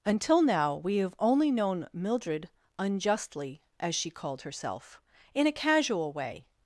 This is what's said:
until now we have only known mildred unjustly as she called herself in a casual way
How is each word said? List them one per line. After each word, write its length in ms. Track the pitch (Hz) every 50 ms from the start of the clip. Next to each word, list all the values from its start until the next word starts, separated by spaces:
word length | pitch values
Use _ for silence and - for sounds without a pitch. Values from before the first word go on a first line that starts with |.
| _
until 380 | 208 208 214 - - 320 349
now 360 | 330 277 202 160 147 147 143
we 200 | 151 156 185 202
have 160 | 202 190 180 - -
only 320 | 208 226 262 285 311 294
known 360 | 262 226 208 196 190 175 156 - -
mildred 560 | 170 180 202 233 247 - 170 151 156 165 - _ _ _ _ _ -
unjustly 800 | 190 196 196 196 180 208 208 208 - - - 151 143 135 139 - _ _ _ _
as 140 | 170 170 160
she 160 | - - 170
called 320 | - - - 147 135 -
herself 580 | - 147 - - - 120 92 - - - - - _ _ _ _ - _ _
in 100 | 269 294
a 80 | 302 294
casual 580 | - - 311 311 311 294 - 226 175 160 151
way 360 | 143 147 135 120 104 - - _ _ _ _